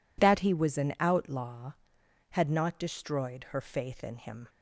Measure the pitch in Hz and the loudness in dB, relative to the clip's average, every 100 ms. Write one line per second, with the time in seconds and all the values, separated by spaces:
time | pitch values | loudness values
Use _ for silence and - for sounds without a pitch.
0 | _ - 202 202 196 165 156 143 143 - | _ 6 6 6 4 2 2 2 -2 0
1 | 170 180 - 135 120 120 127 - _ _ | 2 2 0 -8 -8 -10 -14 -14 _ _
2 | _ _ _ - 151 156 165 - 175 - | _ _ _ 0 2 2 0 -2 -8 -8
3 | - 147 127 127 - 135 - 147 127 - | -4 -4 -4 -8 -8 -8 -4 -6 -6 -10
4 | 113 113 117 113 120 _ | -12 -12 -14 -14 -16 _